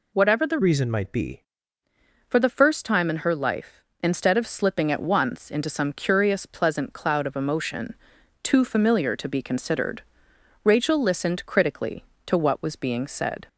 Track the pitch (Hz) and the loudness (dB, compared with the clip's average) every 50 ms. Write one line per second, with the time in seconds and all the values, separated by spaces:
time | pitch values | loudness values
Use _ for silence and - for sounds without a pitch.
0 | _ _ _ 190 196 208 214 233 311 285 320 294 190 180 156 139 131 117 113 107 | _ _ _ 2 4 4 4 2 0 -2 2 2 4 4 4 4 2 0 0 -2
1 | 95 - - 123 82 62 65 _ _ _ _ _ _ _ _ _ _ _ _ _ | -2 -2 -2 -4 -4 -4 -8 _ _ _ _ _ _ _ _ _ _ _ _ _
2 | _ _ _ _ _ _ - 247 226 247 - - 269 302 311 - - - 220 185 | _ _ _ _ _ _ 2 2 2 2 4 4 4 4 4 -2 -4 0 0 2
3 | 175 165 160 156 - 170 170 147 139 123 92 76 - - _ _ _ _ _ _ | 2 0 -2 -2 -2 -2 -2 0 -2 -2 -2 -4 -8 -14 _ _ _ _ _ _
4 | - 170 180 - - 185 185 226 233 - - - 202 190 - - 156 151 147 - | -2 -2 -2 2 2 2 2 2 0 -4 -6 -2 -2 0 0 0 0 0 -2 -2
5 | - 156 202 170 135 123 - - - - - 151 143 156 - - 147 143 - - | -2 0 0 0 0 0 -4 -8 -14 -8 -6 -6 -4 -4 -4 -2 -4 -4 -4 -4
6 | - - 190 196 202 202 196 190 - _ - - 175 160 156 - 135 - _ - | -2 0 2 2 2 0 0 -2 -6 _ -4 0 0 0 0 -2 -6 -6 _ -6
7 | - 160 147 147 143 139 - 139 135 143 156 160 - - - 82 117 - - _ | -2 -2 0 0 -2 -4 -4 -4 -2 -2 -2 -2 -4 -6 -6 -8 -8 -8 -12 _
8 | _ _ _ _ _ _ _ _ - - - 262 254 - - 214 208 226 233 202 | _ _ _ _ _ _ _ _ -2 2 2 2 2 2 0 2 2 4 2 2
9 | 143 123 107 - - 139 139 135 - - 127 127 - - 160 131 - - - - | 0 -2 -4 -4 -6 -4 -4 -4 -4 -2 -6 -6 -2 -4 -4 -2 -2 -4 -6 -10
10 | - _ _ _ _ _ _ _ _ _ _ _ _ 214 208 240 - - 320 302 | -16 _ _ _ _ _ _ _ _ _ _ _ _ 4 4 4 4 0 0 2
11 | 262 190 175 - - 170 175 180 - - - 202 175 151 - - - - - - | 2 0 0 0 -2 -2 -4 -4 -6 0 2 2 2 2 0 -4 -6 -6 -6 -10
12 | - _ _ _ _ - 196 175 147 147 131 - - 160 - _ - 127 120 120 | -16 _ _ _ _ -2 0 2 2 2 0 0 -4 -8 -6 _ -4 -4 -4 -4
13 | 135 - - - 139 123 - - - _ _ | -6 -6 -6 -6 -6 -6 -6 -8 -14 _ _